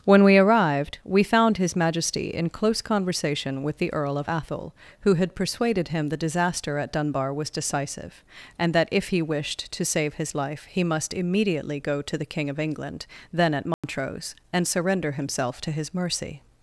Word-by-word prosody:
When 200 0 +9
we 195 0 +10
arrived, 195 -8 +5
we 195 +1 +4
found 225 +1 +5
his 180 -3 0
majesty 165 -1 0
in 165 0 -1
close 220 +5 +1
conversation 160 -10 -1
with 150 +2 -4
the 175 -2 -2
Earl 140 -1 -2
of 145 +3 -4
Athol, 165 0 -5 0.3
who 200 -2 +5
had 185 +1 0
persuaded 190 - 0
him 155 -2 -2
the 160 - -3
disaster 165 -2 -1
at 145 - -5
Dunbar 140 -3 -1
was 150 0 -4
decisive, 145 -2 -4 0.3
and 170 -1 +1
that 165 -2 +4
if 200 -2 +1
he 185 -3 +1
wished 155 -2 -4
to 180 - -3
save 150 -3 +1
his 155 -2 -5
life, 140 0 -5
he 185 +3 0
must 160 -2 -1
immediately 180 -6 -1
go 145 0 -2
to 160 - -5
the 155 - -5
King 145 -1 -4
of 140 +2 -5
England, 155 -2 -6 0.3
then 170 -2 +3
at 140 +2 -3
Montrose, 150 -4 -6 0.2
and 180 -1 +2
surrender 180 -4 +1
himself 140 -3 -3
to 160 - -4
his 150 -1 -5
mercy. 175 -5 -3
160 Hz, 190 wpm, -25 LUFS, 145-180 Hz, 0.3 s, we